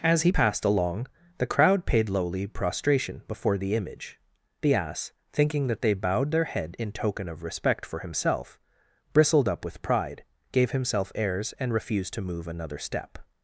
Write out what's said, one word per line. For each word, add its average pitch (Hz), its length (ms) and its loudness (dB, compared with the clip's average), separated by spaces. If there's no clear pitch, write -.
As 165 200 4
he 113 80 6
passed 113 340 2
along, 101 440 2
the 131 60 2
crowd 180 400 2
paid 110 240 2
lowly 95 380 0
prostration 101 800 -2
before 104 300 0
the 95 180 0
Image. 85 440 -6
The 143 120 4
Ass, 82 380 -4
thinking 147 360 2
that 117 140 -2
they 110 120 4
bowed 98 380 0
their 160 140 2
head 85 320 -6
in 107 140 -4
token 98 380 -4
of 82 140 -8
respect 113 420 -2
for 82 140 -8
himself, 85 600 -4
bristled 151 360 6
up 87 140 -2
with - 200 -8
pride, 87 400 -2
gave 127 200 2
himself 123 440 -2
airs, 101 440 -2
and 123 140 -2
refused 104 420 -2
to 113 60 -4
move 87 260 -4
another 85 320 -6
step. - 400 -8